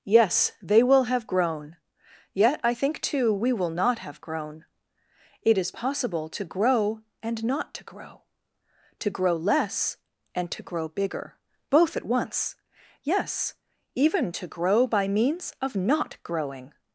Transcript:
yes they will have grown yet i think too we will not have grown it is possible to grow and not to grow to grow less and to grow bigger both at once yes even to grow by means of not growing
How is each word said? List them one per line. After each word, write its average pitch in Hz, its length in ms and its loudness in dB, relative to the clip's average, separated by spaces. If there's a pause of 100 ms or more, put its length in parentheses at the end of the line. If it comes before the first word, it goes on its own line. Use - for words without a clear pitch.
yes 208 580 4
they 208 200 6
will 262 220 6
have 233 240 -2
grown 165 500 -2 (560)
yet 214 300 2
i 240 100 2
think 269 300 -2
too 247 320 0
we 214 180 0
will 190 180 0
not 175 300 0
have 165 220 -12
grown 156 440 -8 (760)
it 220 160 4
is 180 140 -2
possible 175 600 -4
to 190 160 -8
grow 214 560 0 (220)
and 220 200 -4
not 262 320 -4
to - 80 -14
grow - 400 -18 (760)
to - 100 -2
grow 185 260 2
less 196 600 -2 (380)
and 175 160 -4
to - 120 -10
grow 165 240 -4
bigger 180 500 -6 (320)
both 311 280 4
at - 80 -4
once 220 500 -2 (480)
yes 294 520 -4 (400)
even 277 380 2
to 175 160 -8
grow 196 400 2
by 196 200 0
means 240 540 0
of 262 140 -6
not 220 480 0
growing 139 500 -6 (220)